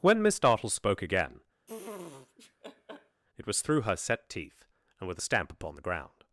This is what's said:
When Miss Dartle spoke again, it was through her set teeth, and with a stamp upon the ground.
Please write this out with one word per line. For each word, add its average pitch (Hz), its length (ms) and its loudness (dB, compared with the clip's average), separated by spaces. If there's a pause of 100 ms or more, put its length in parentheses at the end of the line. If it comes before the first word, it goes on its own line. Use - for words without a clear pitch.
When 214 220 6
Miss 208 160 2
Dartle 117 320 4
spoke - 320 0
again, 85 380 -2 (1900)
it - 120 -10
was 104 120 0
through 151 240 2
her 101 140 0
set - 320 -4
teeth, - 380 -12 (340)
and 92 80 -6
with 90 100 -6
a - 40 -8
stamp 95 320 0
upon 76 240 -12
the 73 80 -20
ground. 85 500 -6